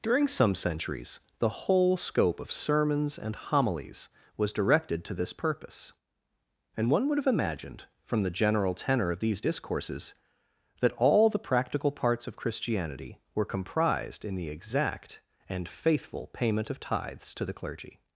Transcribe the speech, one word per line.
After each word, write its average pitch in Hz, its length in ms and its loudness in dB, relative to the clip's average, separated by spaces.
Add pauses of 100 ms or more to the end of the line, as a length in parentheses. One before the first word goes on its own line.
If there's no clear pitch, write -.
During 269 260 2
some 104 280 6
centuries, 78 640 -2 (180)
the - 300 0
whole 185 280 4
scope 95 460 2
of 87 100 -10
sermons 147 680 0
and 107 180 -4
homilies 107 720 0 (300)
was 104 160 0
directed 101 500 2
to - 100 -6
this 90 200 -4
purpose; - 580 -8 (840)
and 113 160 0
one 233 200 2
would 294 80 0
have 262 160 2
imagined, 73 500 -4 (180)
from 110 200 0
the 95 80 2
general 101 440 2
tenor 107 380 0
of 87 80 -2
these 110 220 0
discourses, - 720 -4 (720)
that 123 160 4
all 208 320 6
the 214 80 -2
practical 139 540 0
parts 120 340 0
of 117 100 -10
Christianity 78 840 -4 (140)
were 107 120 2
comprised 95 760 -2
in 98 120 -4
the 85 160 -4
exact 107 680 -4 (280)
and 92 180 -4
faithful - 600 -2
payment 110 420 0
of 127 100 -6
tithes 85 540 -6
to 95 140 -4
the 95 80 -6
clergy. - 440 -10 (160)